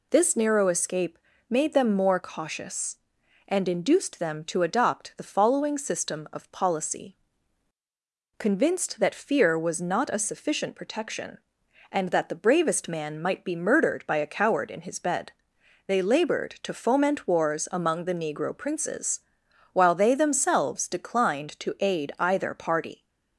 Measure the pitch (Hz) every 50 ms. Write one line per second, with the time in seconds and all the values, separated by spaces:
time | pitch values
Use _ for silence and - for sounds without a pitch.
0 | _ _ - 302 359 - - 233 220 220 220 208 196 185 175 - - - 185 185
1 | 180 165 _ _ _ _ _ _ _ _ 220 254 302 302 - 285 254 226 202 190
2 | 190 190 185 180 - - - - 160 151 - - - - - - - - - _
3 | _ _ _ _ _ _ _ _ _ - 196 196 185 185 180 175 170 254 320 381
4 | - - - - 175 160 151 156 156 - - 190 175 165 - 226 247 175 135 -
5 | - - _ - - - - 196 202 226 262 277 294 294 294 285 - - 175 -
6 | - - 214 160 151 - - 147 - _ - - 196 185 165 156 - - - -
7 | - 196 - _ _ _ _ _ _ _ _ _ _ _ _ _ _ _ _ _
8 | _ _ _ _ _ _ _ _ - 214 196 180 262 330 370 359 - - - -
9 | 202 170 - - - - 285 285 214 165 160 165 160 170 156 - 180 175 185 220
10 | 285 - - 208 - - 226 - - 302 302 - - 151 - - - - - 220
11 | 220 220 - - - 92 - - _ _ _ _ _ _ _ _ - _ - 190
12 | 190 175 175 170 151 _ 175 165 - 214 277 330 247 214 180 - - - 165 160
13 | 151 151 151 156 160 185 185 - _ 190 175 170 175 185 254 320 269 143 - 254
14 | - - 160 151 147 - - - 202 226 190 147 - - - 170 160 185 - -
15 | - 180 165 98 - - _ _ _ _ _ _ _ _ _ _ _ - 196 190
16 | 180 196 247 320 349 254 160 92 69 - - - - - 170 - - 220 254 285
17 | 285 285 294 285 - - 180 165 160 151 151 156 - - - 180 170 160 160 175
18 | 165 180 180 170 165 151 147 151 147 139 - - - 285 311 294 - - - -
19 | - - - - _ _ _ _ _ _ _ _ _ _ _ 185 180 175 170 165
20 | 202 233 269 262 311 302 277 - - 359 330 196 147 135 202 - - - - 170
21 | - - - 233 240 185 151 139 151 147 - _ - 190 - - 202 196 185 165
22 | 143 143 - - - 180 196 180 - - - - - 180 165 165 - 107 - _
23 | _ _ _ _ _ _ _